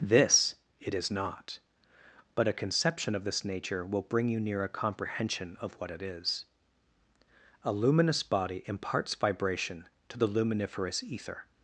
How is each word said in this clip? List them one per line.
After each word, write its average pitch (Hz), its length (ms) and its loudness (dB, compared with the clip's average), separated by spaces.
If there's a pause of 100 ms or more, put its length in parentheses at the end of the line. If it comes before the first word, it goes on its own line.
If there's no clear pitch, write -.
This 110 540 6 (240)
it 98 160 -4
is 90 160 -2
not; - 480 -4 (720)
but 113 140 4
a 104 120 0
conception 113 540 0
of 98 100 -2
this 101 220 -4
nature 95 400 -4
will 101 160 0
bring 117 280 2
you 113 100 0
near 104 240 0
a 95 60 -2
comprehension 101 920 -4
of 107 140 -6
what 90 160 -6
it 85 100 -8
is. 90 440 -6 (1160)
A 120 80 0
luminous 147 520 4
body 92 420 0
imparts - 500 -4
vibration 95 760 -2 (180)
to 123 100 -12
the 117 100 4
luminiferous 104 760 0
ether. 120 400 -10 (200)